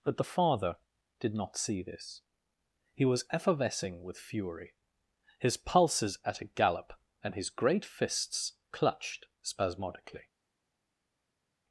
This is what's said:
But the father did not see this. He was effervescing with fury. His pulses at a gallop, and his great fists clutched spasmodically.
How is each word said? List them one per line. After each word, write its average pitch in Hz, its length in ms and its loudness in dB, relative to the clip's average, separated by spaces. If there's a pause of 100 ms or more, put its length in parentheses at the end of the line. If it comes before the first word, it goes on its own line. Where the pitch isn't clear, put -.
But 135 140 0
the - 60 0
father 117 540 2 (420)
did 107 160 -2
not 104 220 -4
see 95 260 -2
this. - 380 -12 (760)
He 135 100 2
was 127 260 4
effervescing 120 720 0
with 90 160 -10
fury. 87 560 -6 (680)
His 123 180 2
pulses - 680 4
at - 160 -4
a - 40 -8
gallop, 92 480 2 (300)
and 98 120 -4
his 95 140 -4
great 156 360 2
fists - 680 -4 (180)
clutched - 560 -2 (140)
spasmodically. - 800 -6 (1500)